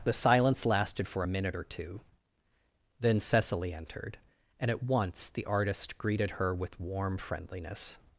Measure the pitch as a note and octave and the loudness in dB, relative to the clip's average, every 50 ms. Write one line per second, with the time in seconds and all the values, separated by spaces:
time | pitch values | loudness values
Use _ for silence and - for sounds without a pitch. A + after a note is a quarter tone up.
0 | - B2 A2+ - - A#2+ B2 B2 B2 C3+ C3 - - A#2+ G#2+ G2 G#2 - - - | 2 4 4 6 6 6 6 6 6 4 4 2 2 2 2 2 2 0 -2 -4
1 | G2 - - G2+ F2 F2+ F#2 F#2+ G2 F#2 F2 F2 D#2+ _ - - E2 F2 F#2+ G#2+ | -6 -4 -4 -4 -2 -2 -2 -2 -2 -4 -6 -6 -10 _ -10 -10 -10 -10 -12 -14
2 | - _ _ _ _ _ _ _ _ _ _ _ _ _ _ _ _ _ _ _ | -16 _ _ _ _ _ _ _ _ _ _ _ _ _ _ _ _ _ _ _
3 | A#2+ A#2 A2 G#2+ - - - A2+ G#2 - G2+ F2 F2+ F2+ E2+ D#2+ E2 - - - | 2 2 4 6 6 6 6 6 4 2 0 -2 -4 -6 -8 -10 -12 -12 -12 -10
4 | - - - - _ _ _ _ _ _ _ _ C3 A#2+ A#2 - B2+ B2 C3 A#2+ | -10 -10 -12 -14 _ _ _ _ _ _ _ _ -2 -2 -2 -2 -2 0 0 0
5 | G2+ F#2 - - - - - - - - G#2 G2+ G#2 G2+ G2 - - - - _ | 0 2 2 2 2 2 2 -4 -4 0 0 0 2 0 -2 -2 -4 -8 -8 _
6 | - G#2+ G#2+ G#2 G#2 F#2+ - - F#2+ F#2 F#2 F2+ F2+ - - - E2+ F2 F#2+ F#2+ | -2 -2 0 0 -2 -4 -2 -2 -2 -2 -2 -2 -6 -8 -8 -10 -8 -6 -4 -4
7 | G2 F#2+ F#2+ F2 - - - D#2 E2 - G2 F#2 E2 D#2+ - - - - - - | -2 -2 -4 -6 -6 -8 -8 -8 -8 -12 -12 -12 -10 -8 -4 -4 -4 -4 -4 -8
8 | _ _ _ | _ _ _